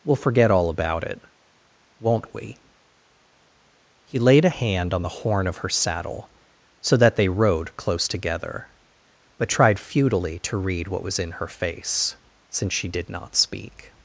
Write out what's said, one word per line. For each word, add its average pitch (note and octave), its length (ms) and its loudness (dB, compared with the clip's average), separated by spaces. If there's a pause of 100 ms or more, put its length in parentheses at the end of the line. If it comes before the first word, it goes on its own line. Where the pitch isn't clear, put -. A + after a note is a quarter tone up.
We'll D3 120 2
forget A#2 360 4
all F2+ 180 4
about E2 340 -2
it. - 180 -8 (760)
Won't A2+ 340 0
we?" - 260 -12 (1500)
He C3+ 140 -6
laid C3 260 6
a F#3 40 6
hand F#2+ 460 0
on F2+ 100 0
the E2+ 80 -4
horn G2 380 -2
of F2 100 -4
her - 120 -6
saddle - 600 -4 (520)
so - 160 4
that A#2 200 6
they G2 120 4
rode F#2 460 0
close - 320 -2
together, E2+ 640 -6 (680)
but A#2 100 -2
tried A2 320 4
futilely G2+ 600 0
to - 180 -4
read F#2 300 -2
what F2+ 140 -4
was F#2 160 -6
in E2+ 140 -4
her - 160 -8
face, - 680 -6 (340)
since - 220 -4
she - 160 -4
did F2+ 220 -6
not - 240 -12
speak. - 580 -6 (140)